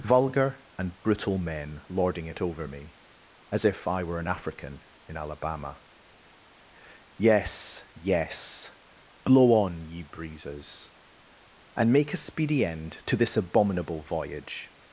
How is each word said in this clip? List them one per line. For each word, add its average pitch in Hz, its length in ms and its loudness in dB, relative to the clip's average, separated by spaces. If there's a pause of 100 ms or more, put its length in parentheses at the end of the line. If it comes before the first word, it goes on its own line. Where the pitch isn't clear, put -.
vulgar 131 580 2 (200)
and 92 240 -6
brutal 104 340 0
men 76 500 -6
lording 90 380 -2
it 80 160 -8
over 80 260 -4
me, 71 340 -14 (520)
as 107 140 0
if 95 220 2
I 90 160 0
were 85 160 -4
an 82 80 -4
African 73 560 -8 (240)
in 82 100 -12
Alabama. 76 640 -8 (1400)
Yes, - 680 2 (120)
yes, - 760 0 (540)
blow 131 260 8 (140)
on, 85 180 -6
ye 82 200 -12
breezes, 76 880 -10 (840)
and 113 160 4
make 147 220 4
a 165 40 0
speedy 147 480 0
end 80 280 -6 (140)
to 127 100 2
this 110 180 4
abominable 90 680 0
voyage! 76 720 -8 (180)